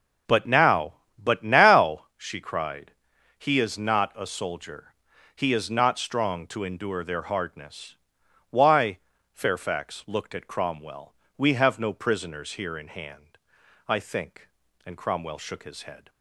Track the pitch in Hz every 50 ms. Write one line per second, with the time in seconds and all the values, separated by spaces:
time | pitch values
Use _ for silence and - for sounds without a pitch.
0 | _ _ _ _ _ - 117 107 - 117 123 143 165 143 104 85 76 82 _ _
1 | _ _ _ - 101 117 117 - 113 110 123 147 196 220 202 143 92 78 76 -
2 | _ _ _ _ - - - 95 - - - 85 78 73 71 71 71 - _ _
3 | _ _ _ _ _ _ _ _ - 143 143 135 117 104 - 107 107 110 110 104
4 | 101 - - 107 98 - - - 101 90 87 80 - - 76 76 - - _ _
5 | _ _ _ _ _ _ _ - 143 135 123 113 95 92 113 117 123 123 120 -
6 | - - - 120 113 101 90 85 82 - - 110 98 92 92 87 104 98 95 90
7 | 85 82 87 85 80 - 104 98 90 82 _ 73 71 73 - - - - - _
8 | _ _ _ _ _ _ _ _ _ _ - 120 139 156 156 147 123 107 92 _
9 | _ _ _ _ _ _ _ - - 107 90 87 - 98 82 73 73 - - -
10 | - - 101 107 - - - 92 - - - 101 92 87 82 76 76 76 69 71
11 | - - _ _ _ _ _ - 135 147 139 120 135 131 - - 113 107 95 _
12 | - 120 110 92 92 85 78 73 73 - - - 101 85 82 80 76 76 - 92
13 | 80 73 73 71 76 _ _ _ _ _ _ _ _ _ _ _ _ - 113 104
14 | - - - 104 82 76 _ - - _ _ _ _ _ _ _ _ 92 87 -
15 | - 110 95 87 82 80 76 73 - - 92 - - 76 67 - - - 73 71
16 | 76 _ _ _